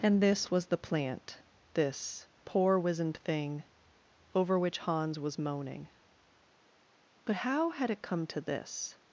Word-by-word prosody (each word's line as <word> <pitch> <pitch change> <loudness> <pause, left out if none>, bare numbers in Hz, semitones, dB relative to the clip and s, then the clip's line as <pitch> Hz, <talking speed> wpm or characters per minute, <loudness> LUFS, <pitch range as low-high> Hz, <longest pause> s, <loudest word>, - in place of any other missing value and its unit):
And 205 -1 +7
this 200 0 +5
was 180 0 +2
the 175 -1 +1
plant, 140 -7 -3 0.4
this, 140 -4 -1 0.2
poor 190 -1 +5
wizened 170 -2 0
thing, 150 -3 -2 0.7
over 185 -1 +4
which 180 -1 +1
Hans 155 -2 -1
was 150 0 -3
moaning. 140 - -5 1.3
But 215 - +1
how 270 - +1
had 260 -7 -1
it 210 -1 -3
come 170 -3 -2
to - - -4
this? - - -5
175 Hz, 140 wpm, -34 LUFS, 150-190 Hz, 1.3 s, And